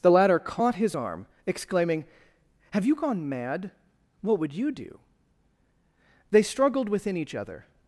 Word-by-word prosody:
The 180 - +8
latter 185 -1 +7
caught 240 +6 0
his 215 -6 0
arm, - - -6 0.2
exclaiming," 170 -4 0 0.7
Have 210 0 0
you 295 +4 +5
gone 245 - -3
mad? 140 +9 -5 0.5
What 215 0 +2
would 155 -2 -3
you 255 - -2
do?" 265 - -13 1.3
They 215 +1 +9
struggled 265 +2 +1
within 205 -2 -2
each 155 -4 -6
other. - - -9
200 Hz, 145 wpm, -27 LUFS, 170-230 Hz, 1.3 s, They